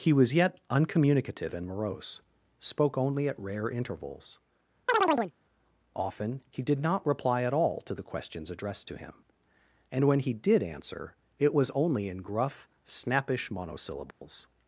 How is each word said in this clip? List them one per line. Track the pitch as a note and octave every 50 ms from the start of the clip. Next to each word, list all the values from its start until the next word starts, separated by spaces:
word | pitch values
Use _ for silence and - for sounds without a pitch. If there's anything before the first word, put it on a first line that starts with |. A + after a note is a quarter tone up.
He | - E3 D3
was | C3+ B2+ A#2 C3
yet | E3+ F3 F#3 - _ _ _
uncommunicative | B2 C#3 D#3 - - E3 D3 C#3+ D3 C3+ C3 - - - F2 E2 -
and | F2 F2+
morose, | F2+ F#2 G2+ G#2+ G#2 D#2+ D2 - - - - _ _ _ _ _ _ _ _
spoke | - - - - D3 C#3+ C#3
only | C3+ C3 C#3 C#3 C#3+ C#3+
at | C#3+ -
rare | - G2 G2 G2+ G#2+ G#2+ A#2
intervals; | - A#2+ A#2+ - F2+ - C#2 C#2 C#2 - - - - _ _ _ _ _ _ _ _ _ _ - B4 A4 G4 E4 D4+ C4 G#3+ E3+ _ _ _ _ _ _ _ _ _ _ _ _ _
often | G2 F#2+ F#2+ - - G#2+ A2 C3 C3+ _ _
he | - -
did | B2+ C3 D3 C#3
not | D3 D#3+ F3+ G3 -
reply | D3+ C#3+ - - B2+ B2 B2
at | B2 B2 C3+
all | D#3 E3+ A2+ D#2+ - -
to | - G2+
the | - -
questions | - - E2 - - - E2+ D#2+ E2
addressed | F2+ - G2+ G2+ G#2 - -
to | - -
him, | - D2 C#2+ - _ _ _ _ _ _ _ _ _ _ _ _ _ _ _
and | - C3 C#3
when | C#3 C#3+ C#3
he | C3 C3 A#2
did | A2 - F#3+ A3+ F#3
answer | G#2 E2 D#2 C#2+ - - - - D2 - - _ _ _ _ _
it | C#3 D3 D3
was | D3 C3 -
only | - C#3 D#3 F3 C#3 G#2+ G2+ F#2+
in | F2+
gruff, | F#2 F#2 G2 G2+ A2 B2+ C#3+ - - - _ _ _ _
snappish | - - - - A#2+ B2+ C#3 C3+ - C3 B2 - -
monosyllables. | G#2+ F#2 F2+ E2 D2+ - - - D2+ C#2 C#2 C#2 - _ C#2+ - - - - _ _ _ _